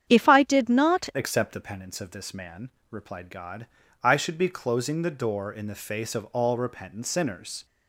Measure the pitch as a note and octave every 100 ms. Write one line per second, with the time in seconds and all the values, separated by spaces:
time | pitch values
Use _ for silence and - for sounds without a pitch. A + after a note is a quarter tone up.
0 | _ A#3 - C#4 C4+ C4+ A#3 B3 D#4 F4+
1 | - C3+ - A#2+ G#2+ G2+ - G2 F#2+ -
2 | F#2+ G2+ - F#2+ F2 E2+ B2+ _ _ A2
3 | - F#2 F2+ F#2 F2 G#2 A#2+ _ _ _
4 | A#2+ C#3+ - D#3+ F3+ - B2+ A#2+ B2 D#3
5 | E3+ C3+ A#2+ G2+ G2 G#2 G#2 G2 - G#2+
6 | A2+ A2+ G#2 B2 A#2+ A#2+ B2 - F#2 F#2+
7 | B2 F3+ D3+ F2 - - - _